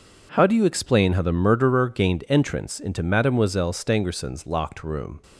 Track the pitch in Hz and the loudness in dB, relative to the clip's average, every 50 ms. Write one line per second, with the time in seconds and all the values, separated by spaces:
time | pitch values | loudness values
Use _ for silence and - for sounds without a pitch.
0 | - - - - - - - - 170 196 226 226 214 170 - - - - 131 107 | -20 -20 -20 -20 -20 -4 2 2 4 4 4 2 2 2 0 -2 -2 2 4 4
1 | 95 92 90 98 82 87 85 87 90 104 113 117 131 131 127 127 127 123 117 - | 4 4 2 2 0 0 0 2 4 2 4 4 2 2 2 2 0 -2 0 0
2 | 98 92 90 80 - - 135 147 139 - - 64 50 - - - - 101 90 - | 0 2 0 -2 0 0 2 2 2 0 -4 -6 -6 -8 -12 -8 -8 -6 -4 -4
3 | 82 85 98 110 117 139 127 120 110 95 92 98 87 87 87 - - - 113 107 | -2 0 0 2 2 2 2 2 0 0 0 -2 -2 -2 -4 -6 -2 -2 0 0
4 | 98 90 85 - - 65 64 - - - 82 80 78 - - - - 78 76 73 | 0 -2 -6 -6 -8 -8 -10 -10 -8 -6 -4 -4 -4 -4 -8 -12 -8 -6 -6 -6
5 | 58 50 - 78 _ - - | -6 -10 -12 -16 _ -20 -20